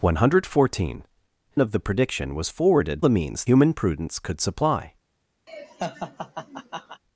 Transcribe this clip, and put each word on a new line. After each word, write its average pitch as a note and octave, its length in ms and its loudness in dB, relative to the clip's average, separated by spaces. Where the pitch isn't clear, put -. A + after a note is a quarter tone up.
One F2 140 4
hundred C#3 320 2
fourteen G2 560 0
Of A#2 120 2
the - 100 -2
prediction G2 520 -2
was - 140 -6
forwarded C#3+ 580 0
the D3+ 80 2
means D#2+ 400 0
human C#3 240 6
prudence D#2+ 460 -4
could - 240 -8
supply. C3 500 -4